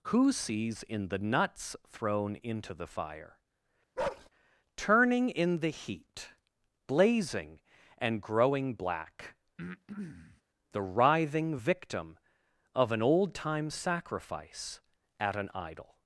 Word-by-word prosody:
Who 260 +5 +5
sees 110 - -3
in 105 -4 -5
the 100 - -2
nuts 105 +2 0
thrown 105 -1 -2
into 110 -3 -7
the - - -10
fire, - - -10 1.4
turning 245 +4 +6
in 175 -4 +1
the 165 0 0
heat, 150 - -10 0.6
blazing 140 - +3 0.4
and 115 -4 -1
growing 130 +3 +2
black, 90 -3 -7 1.4
the 105 - -3
writhing 155 - +4
victim 110 - -3 0.6
of 130 -3 +3
an 110 -1 +1
old 165 - +5
time 155 +1 -3
sacrifice 170 +2 -5 0.4
at 100 -1 -1
an 100 -1 -4
idol? 80 -4 -11
125 Hz, 105 wpm, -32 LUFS, 105-165 Hz, 1.4 s, turning